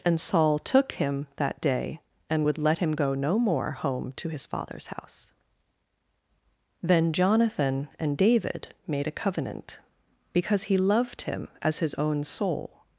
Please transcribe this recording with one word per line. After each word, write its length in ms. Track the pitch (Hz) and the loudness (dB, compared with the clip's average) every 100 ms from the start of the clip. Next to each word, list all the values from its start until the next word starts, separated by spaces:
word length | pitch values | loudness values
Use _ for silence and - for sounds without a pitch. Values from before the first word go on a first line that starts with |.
And 140 | 175 165 | 2 0
Saul 380 | - 170 156 151 | 2 4 4 2
took 360 | - 262 269 | 4 2 2
him 340 | - 143 139 143 | -4 -2 -2 -6
that 260 | - 143 - | -4 -4 -2
day, 380 | 143 127 127 151 _ _ _ | -2 0 -4 -10 _ _ _
and 160 | 160 | 0
would 140 | 151 147 | 0 2
let 200 | 151 165 | 0 2
him 140 | 160 | 0
go 220 | 151 139 | 0 0
no 240 | 135 139 214 | 0 0 2
more 340 | 233 147 107 | 2 0 -2
home 400 | 135 143 127 131 - | -2 -2 -2 -6 -6
to 120 | 160 | -8
his 180 | 156 - | -6 -6
father's 400 | - - - - | -6 -6 -10 -10
house. 460 | - - - - _ _ _ _ _ _ _ _ _ _ _ _ _ _ _ | -12 -12 -16 -16 _ _ _ _ _ _ _ _ _ _ _ _ _ _ _
Then 300 | 170 170 165 | 2 4 4
Jonathan 760 | 160 185 226 233 - 135 135 147 - | 2 4 4 2 2 0 0 -4 -4
and 180 | 151 143 | -2 4
David 520 | 202 240 - - - - - | 4 4 0 -6 -10 -14 -4
made 200 | 143 147 | -2 -4
a 60 | |
covenant, 680 | - 202 185 123 53 - - _ _ _ _ _ | -2 -4 -2 -4 -8 -12 -16 _ _ _ _ _
because 320 | 180 - 202 | -2 0 -2
he 140 | - 190 | 2 2
loved 440 | 190 214 247 - | 4 2 0 -6
him 260 | - 92 - - | -6 -6 -8 -4
as 180 | 156 - | -4 -2
his 140 | 156 | -4
own 300 | - 151 147 | 0 0 0
soul. 600 | 143 - 196 151 - _ _ | -2 -2 -2 -2 -6 _ _